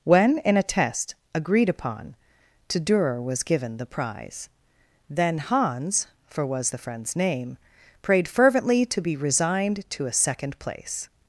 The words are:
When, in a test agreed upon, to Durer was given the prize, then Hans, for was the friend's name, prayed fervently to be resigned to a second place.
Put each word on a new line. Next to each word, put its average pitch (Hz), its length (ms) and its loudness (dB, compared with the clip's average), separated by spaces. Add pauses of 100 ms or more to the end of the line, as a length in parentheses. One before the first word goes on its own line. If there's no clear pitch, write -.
When, 208 360 6
in 208 180 4
a 196 60 4
test - 520 -2 (200)
agreed 190 340 2
upon, 113 460 -6 (540)
to 180 100 -2
Durer 151 420 2
was 127 220 -4
given 123 340 -2
the 123 80 -8
prize, - 640 -10 (600)
then 165 300 0
Hans, 175 680 -2 (220)
for 151 160 -2
was 131 260 -4
the 127 120 -4
friend's 117 360 -10
name, 127 420 -2 (460)
prayed 185 240 2
fervently 247 600 4
to - 140 -4
be 160 160 -2
resigned 185 760 0
to - 160 -4
a 117 60 -4
second - 460 -2
place. - 500 -10 (200)